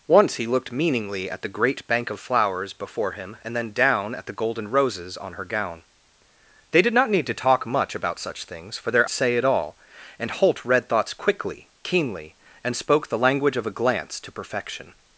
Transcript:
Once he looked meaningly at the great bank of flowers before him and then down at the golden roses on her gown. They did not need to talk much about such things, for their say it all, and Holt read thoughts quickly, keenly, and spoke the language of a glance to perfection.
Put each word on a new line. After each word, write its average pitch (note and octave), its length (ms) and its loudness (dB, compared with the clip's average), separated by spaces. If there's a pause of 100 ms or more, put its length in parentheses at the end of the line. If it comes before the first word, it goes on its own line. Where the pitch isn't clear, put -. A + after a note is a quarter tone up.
Once F3 280 6
he A2+ 120 -4
looked B2 240 -2
meaningly A2+ 580 -2
at F#2 120 -8
the G#2+ 80 -8
great A2 380 -2
bank A#2+ 220 -2
of G#2 100 -8
flowers G2 540 0
before G2+ 400 -4
him G2 300 -12
and A#2 120 -8
then A#2 160 -4
down A#2 440 2
at - 100 -12
the A2 80 -10
golden A2 340 -4
roses G2+ 500 0
on F#2 160 -10
her F#2+ 120 -10
gown. F#2 380 -6 (880)
They E3 100 6
did A3 120 2
not A#3+ 160 2
need D#3+ 180 0
to A#2 60 -4
talk C3 320 2
much A#2+ 300 -2
about F2+ 240 -4
such - 260 -10
things, E2+ 320 -14
for - 140 -6
their A#2+ 180 4
say B2 260 0
it A#2+ 80 2
all, F#2 320 0 (440)
and A#2+ 100 -4
Holt - 340 2
read B2 240 2
thoughts A2 240 2
quickly, - 580 -4 (120)
keenly, G#2+ 540 -2 (280)
and B2 120 -2
spoke - 320 2
the A2+ 100 -2
language C3 400 4
of A2+ 80 -4
a G#2 60 -2
glance A2+ 500 -2
to - 100 -14
perfection. - 600 -10 (240)